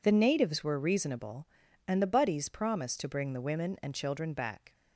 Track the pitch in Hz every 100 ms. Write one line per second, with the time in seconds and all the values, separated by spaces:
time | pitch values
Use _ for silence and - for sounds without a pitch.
0 | 208 208 226 302 160 151 151 143 151 196
1 | 147 123 107 120 - _ _ _ - 185
2 | 196 240 285 147 - - 220 208 127 -
3 | 139 143 139 127 131 156 175 190 143 135
4 | 139 143 160 131 117 98 - _ _